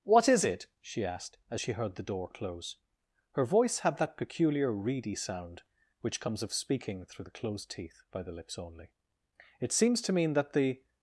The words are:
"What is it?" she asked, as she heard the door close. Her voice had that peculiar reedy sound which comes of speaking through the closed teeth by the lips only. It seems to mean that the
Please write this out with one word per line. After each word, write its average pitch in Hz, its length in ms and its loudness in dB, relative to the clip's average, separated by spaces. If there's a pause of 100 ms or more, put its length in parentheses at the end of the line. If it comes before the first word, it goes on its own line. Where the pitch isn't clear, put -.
"What 220 240 8
is 254 160 8
it?" 104 220 0 (160)
she - 240 -4
asked, 90 320 -8 (140)
as 113 100 -4
she - 140 -4
heard 104 240 -4
the 98 100 -8
door 92 220 -4
close. 87 480 -8 (560)
Her 135 120 2
voice 226 340 2
had 156 180 2
that - 200 -2
peculiar 147 540 2
reedy 107 440 -2
sound 87 480 -8 (380)
which - 200 -4
comes 110 200 -4
of 110 120 -6
speaking 101 520 -4
through - 200 -14
the 92 60 -16
closed 107 380 -6
teeth - 340 -12 (100)
by 92 100 -6
the 90 80 -10
lips 85 260 -10
only. 82 360 -12 (680)
It 123 140 -2
seems 233 280 4
to - 120 -2
mean 160 220 2
that 143 180 0
the 135 300 2 (200)